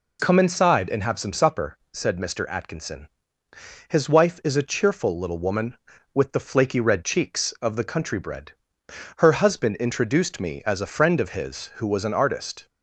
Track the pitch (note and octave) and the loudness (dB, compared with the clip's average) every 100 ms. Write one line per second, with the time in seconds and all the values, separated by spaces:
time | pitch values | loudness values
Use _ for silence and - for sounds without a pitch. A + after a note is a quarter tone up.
0 | _ _ - F3+ F#3 - F3+ C3 F#2+ A#2 | _ _ 2 4 4 2 2 2 0 -4
1 | G2+ G#2 G#2 - D#3+ - D2 - _ - | -4 -4 -6 2 0 2 -8 -8 _ -4
2 | A#2 F2+ F2+ - D2 F2+ - D#2+ - D2 | -4 -2 -6 -6 -6 -8 -10 -14 -12 -14
3 | D2+ _ _ _ _ - - - _ D#3+ | -16 _ _ _ _ -20 -20 -20 _ -2
4 | C3+ D#3 F3 - - C#3 C#3+ - G3+ G3+ | 6 6 6 2 -2 -2 -2 0 0 0
5 | G#2 F2 F2+ E2+ F2+ G#2 A2+ - _ - | -4 -2 -6 -4 -2 -2 -4 -10 _ -20
6 | _ C3+ C#3 C3+ - C#3 C3 B2+ A2+ G2 | _ 0 0 -2 0 2 2 2 2 0
7 | - F#3 D3 - - - A#2 A2 A2 E3 | 0 -2 -2 -4 -8 -4 -4 -4 -4 -4
8 | D#3+ G#2 - C#2+ C#2+ _ _ _ - - | -4 -6 -6 -12 -14 _ _ _ -20 -18
9 | - - E3 C3+ G3+ F#3+ A#2 G2+ A#2+ - | -18 4 4 6 2 2 -4 0 -4 0
10 | A2+ D3 F3+ - F2+ C#2+ G#2+ G2 G2 - | 2 2 0 -4 -6 -4 -4 -2 -4 2
11 | D#3 E3+ F#2+ E2+ C2+ - - - G#2+ G2+ | 2 2 -2 -4 -8 -10 -16 -6 -2 -2
12 | G#2 G2+ C3+ - - - _ _ | 0 0 0 -2 -8 -16 _ _